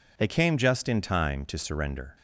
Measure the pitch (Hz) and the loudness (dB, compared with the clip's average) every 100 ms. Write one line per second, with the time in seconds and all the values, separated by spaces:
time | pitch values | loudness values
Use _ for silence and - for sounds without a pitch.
0 | _ - 107 - 170 147 127 127 - 113 | _ -4 0 2 2 4 2 2 0 -2
1 | - 92 76 69 71 - - 76 73 67 | 0 0 0 -2 -6 -8 -6 -4 -4 -4
2 | 65 - | -10 -16